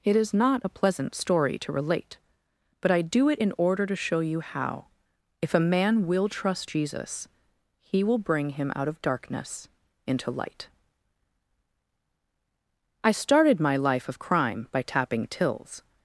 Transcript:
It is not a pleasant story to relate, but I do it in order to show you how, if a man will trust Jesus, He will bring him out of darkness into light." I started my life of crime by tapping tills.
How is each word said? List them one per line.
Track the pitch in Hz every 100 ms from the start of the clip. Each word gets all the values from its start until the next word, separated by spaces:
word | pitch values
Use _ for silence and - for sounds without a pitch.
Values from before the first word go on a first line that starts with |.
It | 208
is | 214 220
not | 202 254 262
a | 185
pleasant | - 196 - -
story | - - 175 139 -
to | -
relate, | 143 147 175 _ - _ _ _ _ _ _
but | 185
I | 175
do | 170 240 277
it | 302
in | 208 -
order | 175 190 196
to |
show | 196 - 165
you | 160 160
how, | - 143 127 127 - _ _ _ _ _
if | 160
a | 170
man | 165 180 202 226
will | 170 185 208
trust | - 196 180 -
Jesus, | 156 147 - - - - _ _ _ _ _
He | _ 190
will | 202 240
bring | 196 156 147
him | 143 139 -
out | 139
of | 156
darkness | 151 127 - - - - - _ _ _ -
into | 131 -
light." | 131 - _ - _ _ _ _ _ _ _ _ _ _ _ _ _ _ _ _ _ _ _ _ _ _ _
I | 220
started | 208 - 294 311 185
my | 151 139
life | 139 127 -
of | -
crime | - 175 127 101 110
by | 135
tapping | - 139 127 117 110
tills. | - 160 - - - _ _